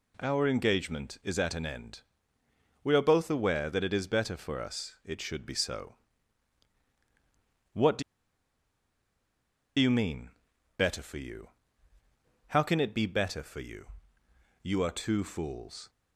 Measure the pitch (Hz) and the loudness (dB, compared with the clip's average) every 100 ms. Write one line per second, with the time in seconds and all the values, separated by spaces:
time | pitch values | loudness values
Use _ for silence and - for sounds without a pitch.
0 | _ - 131 139 143 127 110 98 82 78 | _ -8 -2 2 4 4 4 2 0 -6
1 | 67 - - 92 85 82 78 64 57 - | -8 -8 -4 0 0 -2 -6 -8 -12 -18
2 | _ _ _ _ _ _ _ _ 143 147 | _ _ _ _ _ _ _ _ 4 4
3 | 139 165 160 147 101 80 76 92 92 101 | 8 4 4 2 2 2 0 0 2 0
4 | 92 110 110 90 - 69 52 - - - | 0 -2 -2 -8 -6 -6 -6 -8 -12 -14
5 | - 82 - 76 - 64 - 57 50 _ | -10 -8 -6 -8 -6 -4 -4 -6 -10 _
6 | _ _ _ _ _ _ _ _ _ _ | _ _ _ _ _ _ _ _ _ _
7 | _ _ _ _ _ _ _ 98 143 139 | _ _ _ _ _ _ _ 4 4 4
8 | - _ _ _ _ _ _ _ _ _ | -6 _ _ _ _ _ _ _ _ _
9 | _ _ _ _ _ _ _ 139 131 123 | _ _ _ _ _ _ _ 2 4 4
10 | 98 67 60 _ _ _ _ - 92 - | 2 -4 -12 _ _ _ _ 0 0 0
11 | - 73 64 55 50 _ _ _ _ _ | -10 -10 -10 -12 -16 _ _ _ _ _
12 | _ _ _ _ _ 147 147 165 127 110 | _ _ _ _ _ 0 2 2 2 2
13 | 107 95 95 - - 73 60 52 - - | 0 0 0 -4 -10 -12 -12 -14 -16 -20
14 | _ _ _ _ _ _ 87 95 87 - | _ _ _ _ _ _ -2 0 0 -2
15 | - 107 92 - 76 60 53 - - _ | 0 0 0 -4 -6 -6 -12 -16 -18 _
16 | _ | _